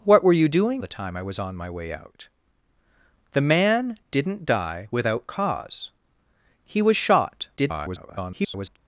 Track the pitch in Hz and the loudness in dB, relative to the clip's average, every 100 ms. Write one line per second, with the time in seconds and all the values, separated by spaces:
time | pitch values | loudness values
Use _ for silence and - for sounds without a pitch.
0 | 202 208 185 175 156 160 220 262 208 - | 8 6 8 6 4 4 0 -2 -8 -8
1 | 95 90 95 98 95 92 87 87 82 78 | -8 -6 -6 -6 -6 -8 -10 -8 -8 -10
2 | - _ - _ _ _ _ _ _ _ | -14 _ -20 _ _ _ _ _ _ _
3 | _ _ _ 139 143 165 202 226 254 226 | _ _ _ 0 2 2 4 0 -2 -10
4 | _ 135 151 202 156 113 82 85 104 120 | _ -2 -2 -6 -2 -2 -2 -8 -6 -2
5 | 113 113 - - 196 101 - - - _ | 0 -2 -6 -4 -4 -4 -10 -16 -18 _
6 | _ _ _ _ _ _ _ 208 214 214 | _ _ _ _ _ _ _ 0 2 2
7 | - 180 95 _ - - 139 76 76 92 | 4 4 4 _ -16 -4 -2 -2 -6 -8
8 | - - 92 90 - 98 98 _ | -10 -10 -10 -6 -6 -6 -10 _